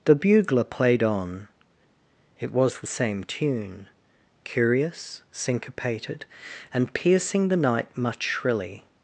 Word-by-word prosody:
The 155 - +8
bugler 190 - +4
played 120 -1 +2
on. 95 -2 -2 0.9
It - - -6
was 130 0 +1
the - - -11
same 105 -6 -3
tune, 105 -9 -4 0.6
curious, 125 +8 -1
syncopated 125 -2 -5 0.5
and 125 0 -1
piercing 185 +2 +2
the 185 - +3
night 125 -7 +1
much 120 -2 -3
shrilly. - - -2
125 Hz, 115 wpm, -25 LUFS, 110-150 Hz, 0.9 s, The